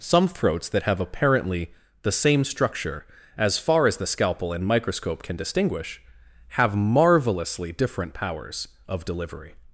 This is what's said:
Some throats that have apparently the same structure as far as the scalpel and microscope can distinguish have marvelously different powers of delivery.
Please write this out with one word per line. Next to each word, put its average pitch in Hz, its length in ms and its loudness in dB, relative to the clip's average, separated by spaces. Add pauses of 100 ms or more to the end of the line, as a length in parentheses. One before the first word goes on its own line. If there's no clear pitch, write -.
Some 180 260 4
throats 90 400 0
that 101 160 0
have 95 160 0
apparently 92 720 0 (300)
the 104 100 0
same 147 320 2
structure - 600 -4 (320)
as 104 220 0
far 160 260 2
as 110 120 2
the 95 100 -6
scalpel 90 440 -2
and 87 140 -4
microscope 98 580 -2
can 87 140 -8
distinguish 95 680 -4 (520)
have 117 200 2
marvelously 107 1000 2
different 101 400 -2
powers 80 560 -8 (180)
of 92 160 -4
delivery. 82 520 -8 (180)